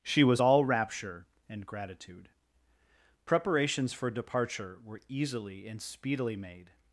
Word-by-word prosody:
She 150 Hz, -, +5 dB
was 125 Hz, -1 st, +6 dB
all 135 Hz, +3 st, +7 dB
rapture 110 Hz, -7 st, -2 dB, 0.2 s
and 105 Hz, -3 st, -12 dB
gratitude. 95 Hz, -3 st, -13 dB, 1.0 s
Preparations 145 Hz, -7 st, +1 dB
for 125 Hz, +1 st, -4 dB
departure 120 Hz, -5 st, -4 dB
were 110 Hz, 0 st, -15 dB
easily 120 Hz, -8 st, -6 dB
and 110 Hz, -1 st, -12 dB
speedily 130 Hz, -4 st, -4 dB
made. 90 Hz, -2 st, -15 dB
115 Hz, 120 wpm, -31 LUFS, 100-135 Hz, 1.0 s, all